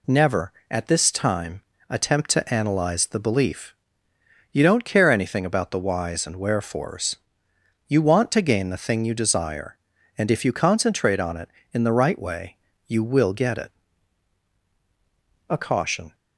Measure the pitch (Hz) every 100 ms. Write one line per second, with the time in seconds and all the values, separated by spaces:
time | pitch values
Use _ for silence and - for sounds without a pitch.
0 | - 135 151 95 85 _ _ 113 - 165
1 | - - 127 90 85 95 _ _ _ 120
2 | - 147 151 160 - 117 107 95 87 87
3 | - 113 110 123 123 - - _ _ _
4 | _ _ _ _ _ 139 156 233 - 202
5 | 175 110 92 104 92 95 87 95 95 90
6 | 87 82 80 92 98 107 - - - -
7 | - - _ _ _ _ _ _ _ 147
8 | 151 175 233 226 165 104 92 92 - 113
9 | 113 117 107 92 82 76 - _ _ _
10 | _ - 107 113 131 - 165 220 233 196
11 | 117 98 85 85 87 _ _ 117 117 117
12 | 139 - 92 85 90 _ _ _ _ 113
13 | 110 135 98 104 123 117 - _ _ _
14 | _ _ _ _ _ _ _ _ _ _
15 | _ _ _ _ _ 160 - 107 85 -
16 | 82 _ _